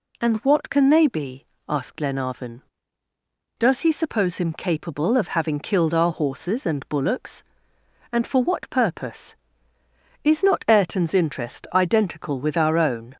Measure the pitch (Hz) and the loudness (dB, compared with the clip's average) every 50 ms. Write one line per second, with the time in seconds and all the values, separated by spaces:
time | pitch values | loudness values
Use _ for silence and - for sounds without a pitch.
0 | _ _ _ _ 240 233 220 214 _ 269 294 294 - - - 285 269 269 302 320 | _ _ _ _ 0 0 0 0 _ 2 2 2 0 -2 2 2 4 6 6 6
1 | 330 269 - 160 143 131 127 135 _ _ _ _ _ - 156 139 120 - _ - | 4 4 2 -2 -6 -6 -10 -12 _ _ _ _ _ -4 -4 -4 -4 -6 _ -4
2 | 151 139 135 135 131 127 123 - 127 120 117 123 _ _ _ _ _ _ _ _ | -2 -2 -2 -2 -4 -4 -4 -6 -10 -12 -12 -14 _ _ _ _ _ _ _ _
3 | _ _ _ _ _ _ _ _ _ _ _ _ 226 247 269 - - 330 302 - | _ _ _ _ _ _ _ _ _ _ _ _ 2 2 2 4 2 0 2 2
4 | 330 - - 226 190 180 - - 175 165 160 - - 185 165 156 - 180 - - | -4 -2 0 0 0 0 0 -2 -2 -2 -4 -4 -2 -2 -2 -2 -4 -8 -4 -2
5 | 151 190 254 254 185 - - 175 151 165 147 143 - - 214 185 165 156 165 165 | 0 2 2 0 0 0 -2 -2 0 0 -4 -4 -2 -2 0 2 2 2 2 2
6 | 170 175 165 - 156 139 131 - - 170 214 269 - 170 151 139 - _ 151 143 | 2 0 0 0 -2 -2 -2 -4 -4 -4 -4 -2 -2 -4 -4 -4 -4 _ -2 -2
7 | 135 175 240 - _ - - - _ _ _ _ _ _ _ _ _ _ _ _ | 0 0 -2 -4 _ -10 -10 -10 _ _ _ _ _ _ _ _ _ _ _ _
8 | _ _ - 240 233 - - 262 247 320 - - - _ - 262 240 180 - - | _ _ -2 -2 -2 2 0 0 2 2 -2 -4 -6 _ 0 2 2 2 0 -4
9 | - 117 - - - - - _ _ _ _ _ _ _ _ _ _ _ _ _ | -10 -8 -8 -8 -10 -10 -12 _ _ _ _ _ _ _ _ _ _ _ _ _
10 | _ _ _ _ _ 294 311 - - - - - - - 226 208 185 - - 185 | _ _ _ _ _ 2 2 4 4 2 2 2 2 4 4 4 4 2 0 -2
11 | 175 160 - 190 170 147 - - 120 117 - - - - - 185 185 165 226 220 | 0 2 2 2 2 0 -2 -6 -6 -6 -8 -12 -12 -2 0 0 2 4 2 2
12 | 214 175 - - - - 143 127 131 151 147 170 156 156 160 165 165 143 120 113 | 2 0 -4 -10 -6 -6 -4 -2 -2 -2 0 2 0 2 2 2 2 2 0 -4
13 | 113 120 127 | -6 -12 -16